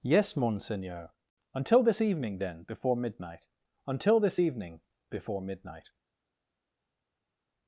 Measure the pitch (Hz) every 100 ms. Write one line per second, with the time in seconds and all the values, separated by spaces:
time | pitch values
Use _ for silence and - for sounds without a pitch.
0 | 123 175 208 143 120 104 - 101 92 87
1 | - _ _ _ _ 131 135 240 233 196
2 | 220 170 110 95 92 82 82 117 131 123
3 | 120 - 87 85 - _ _ _ - 135
4 | 196 226 202 - 170 127 87 82 _ _
5 | _ 104 - 98 95 95 92 80 - _
6 | _ _ _ _ _ _ _ _ _ _
7 | _ _ _ _ _ _